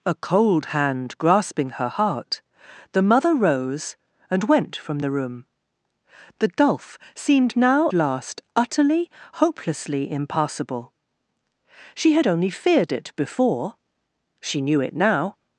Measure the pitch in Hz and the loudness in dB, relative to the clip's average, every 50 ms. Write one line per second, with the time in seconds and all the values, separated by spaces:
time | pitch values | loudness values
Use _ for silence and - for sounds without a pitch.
0 | _ 185 160 _ - - 185 196 226 220 185 156 - - - 151 143 139 131 127 | _ -4 -4 _ -4 0 2 2 4 4 2 0 0 -2 -2 0 0 0 -2 -4
1 | 127 123 - _ 156 160 180 208 185 - - - 139 131 - - 127 120 - - | -6 -8 -8 _ 2 4 4 4 2 -2 -4 -4 -4 -4 -4 -4 -6 -4 -2 -2
2 | 214 208 147 120 - _ - - _ _ _ _ - - - - - _ - 190 | -2 0 -2 -4 -6 _ -12 -12 _ _ _ _ -20 -20 -20 -20 -20 _ 0 2
3 | 190 202 226 262 - 339 330 262 214 170 143 131 127 131 135 156 - - - _ | 4 6 4 4 4 2 2 2 2 2 2 0 -2 -4 -6 -6 -8 -12 -16 _
4 | _ _ _ _ _ _ 180 190 214 214 302 277 196 185 - - - - 151 143 | _ _ _ _ _ _ -2 -2 2 2 2 2 2 -2 -10 -14 -8 -6 -4 -4
5 | 143 139 139 139 131 123 123 120 127 _ _ _ _ _ _ _ _ _ _ _ | -2 -2 -2 -2 -4 -6 -8 -12 -16 _ _ _ _ _ _ _ _ _ _ _
6 | _ _ _ - - - _ _ 220 202 _ - 285 277 165 - - - - - | _ _ _ -20 -20 -20 _ _ -4 -2 _ 2 4 4 2 -2 -6 -18 -20 -20
7 | - - _ - - - 285 269 254 240 - 240 247 254 262 294 320 - 196 170 | -20 -20 _ -8 0 2 2 4 2 2 2 2 2 2 2 2 0 0 0 0
8 | 156 139 131 131 - - - - _ _ _ 233 240 - - - 294 285 311 339 | 0 0 -2 -4 -8 -12 -16 -18 _ _ _ -2 -2 0 0 2 2 2 2 0
9 | 349 _ _ - - - - - 302 339 320 - - 170 147 - - - 143 139 | -2 _ _ -20 -20 -20 -2 0 0 0 0 -4 -6 -6 -6 -6 -6 -6 -4 -4
10 | 139 - 156 139 143 139 - 160 151 143 - - 139 - 131 120 120 - _ _ | -4 -4 -4 -6 -6 -4 -2 -2 -2 -2 -4 -8 -8 -6 -6 -10 -10 -14 _ _
11 | _ _ _ _ _ _ _ _ _ _ _ _ _ _ _ - - - _ - | _ _ _ _ _ _ _ _ _ _ _ _ _ _ _ -20 -20 -20 _ 0
12 | - 320 294 320 320 214 170 165 180 190 - - - 359 349 277 175 - 143 - | 2 4 4 4 2 2 2 2 0 -2 -4 -2 0 2 4 4 2 0 -4 -6
13 | - - _ - 143 - - - 254 240 156 117 131 196 - _ _ _ _ _ | -6 -10 _ -6 -6 -4 0 0 0 0 0 -2 -6 -8 -10 _ _ _ _ _
14 | _ _ _ _ _ _ _ _ - - - 147 135 143 156 147 127 - - 143 | _ _ _ _ _ _ _ _ -10 -6 -4 -4 0 0 0 0 0 -2 -2 0
15 | 185 220 196 143 160 196 - _ _ _ _ | 0 0 0 0 -2 -6 -8 _ _ _ _